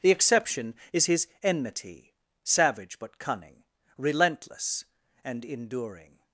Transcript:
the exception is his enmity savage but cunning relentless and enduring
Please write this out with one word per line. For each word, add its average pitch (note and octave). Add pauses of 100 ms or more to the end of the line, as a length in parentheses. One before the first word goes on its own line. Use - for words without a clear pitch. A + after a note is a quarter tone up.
the F#3
exception F3+ (180)
is E3+
his E3+ (160)
enmity A2+ (300)
savage A2
but -
cunning F2 (340)
relentless D3+ (380)
and A#2+
enduring A2+ (140)